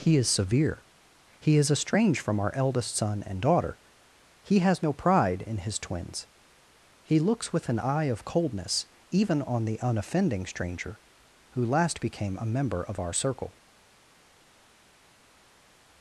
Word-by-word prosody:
He 160 -2 +5
is 125 -5 +3
severe. 120 +9 +2 0.6
He 155 -1 +5
is 145 0 +5
estranged 160 - +3
from 105 0 -1
our 100 0 -1
eldest 130 -2 0
son 105 -2 -1
and 100 -2 -8
daughter, - - +2 0.6
he 200 - +3
has 190 -3 +4
no 155 -3 +1
pride 140 - +3
in 110 0 -6
his 100 0 -3
twins, 85 0 -8 0.8
he 155 0 +3
looks 220 +7 0
with 165 -5 -2
an 120 - +1
eye 140 +6 0
of 110 -8 -3
coldness 155 - -1 0.3
even 180 -6 +2
on 120 -3 -2
the 110 0 -3
unoffending 125 - 0
stranger 90 -1 -7 0.5
who 125 -1 -2
last 160 +6 +2
became 105 -4 -5
a 115 - -6
member 115 -6 -1
of 105 +3 -8
our 85 -2 -5
circle. 135 +6 -2
125 Hz, 145 wpm, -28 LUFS, 105-155 Hz, 0.8 s, He